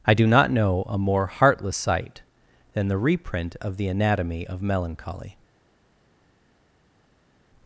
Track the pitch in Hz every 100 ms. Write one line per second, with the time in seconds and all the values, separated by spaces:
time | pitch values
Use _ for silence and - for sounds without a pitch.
0 | - 110 113 120 135 123 104 92 - 101
1 | 98 98 98 - 139 - 101 - - 85
2 | 87 - - _ _ _ _ 110 98 98
3 | 127 175 - 90 85 - 107 95 98 95
4 | 107 104 87 82 87 92 101 95 85 78
5 | - 87 - - _ _ _ _ _ _
6 | _ _ _ _ _ _ _ _ _ _
7 | _ _ _ _ _ _